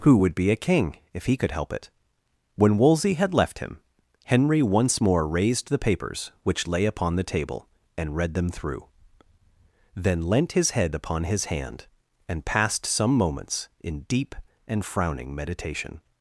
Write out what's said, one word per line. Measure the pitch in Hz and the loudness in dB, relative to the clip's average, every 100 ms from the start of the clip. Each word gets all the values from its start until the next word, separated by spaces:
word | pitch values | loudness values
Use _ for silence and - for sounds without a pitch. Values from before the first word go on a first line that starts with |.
Who | 151 117 | 8 6
would | 92 | 4
be | 80 92 | 2 0
a | 110 | 0
king | - 180 82 - _ | 2 0 0 -6 _
if | 87 - | -8 -2
he | 131 | 0
could | 90 | 0
help | 76 73 | -2 -6
it? | - - _ _ _ _ _ _ - | -8 -12 _ _ _ _ _ _ 4
When | 104 104 | 4 8
Wolsey | 139 160 202 160 | 6 6 2 0
had | 190 | 2
left | 160 78 - | 2 0 -2
him, | - - _ _ _ _ | -12 -12 _ _ _ _
Henry | - 123 143 156 | 0 2 4 2
once | 120 98 127 - | 4 4 2 2
more | 104 87 76 | 4 4 2
raised | 85 104 123 - | 2 2 0 -4
the | 139 | -2
papers | 117 92 - - - _ | 0 -2 -4 -10 -14 _
which | - 87 - | -4 -2 -2
lay | 87 104 | 0 -2
upon | - 87 87 | 0 -2 0
the | 90 | -2
table, | 85 69 58 - _ _ - | -4 -4 -8 -12 _ _ -8
and | 78 73 | -6 -2
read | 85 | -2
them | 80 87 | -2 -4
through; | - 78 64 - _ - _ _ _ _ _ _ _ _ | -4 -8 -8 -12 _ -20 _ _ _ _ _ _ _ _
then | - 92 87 82 | -4 -2 0 2
leant | 113 170 | 0 2
his | 190 170 - | 0 0 0
head | 85 | -2
upon | 76 - 82 | -2 -4 -4
his | 82 101 | -2 -2
hand, | - 76 65 - - _ _ _ - | -2 -6 -6 -12 -20 _ _ _ -8
and | 82 | -6
passed | - 107 107 - | -2 0 0 -2
some | - - 110 135 | -6 0 2 2
moments | 87 69 - - - _ | 2 -2 -8 -10 -10 _
in | 85 73 | -8 -8
deep | - 123 139 - - _ - | -4 -4 -4 -12 -18 _ -6
and | 107 | -6
frowning | - - 85 67 64 | -2 -2 -2 -2 -8
meditation. | 71 73 90 82 71 - - _ _ | -8 -8 -8 -8 -8 -10 -16 _ _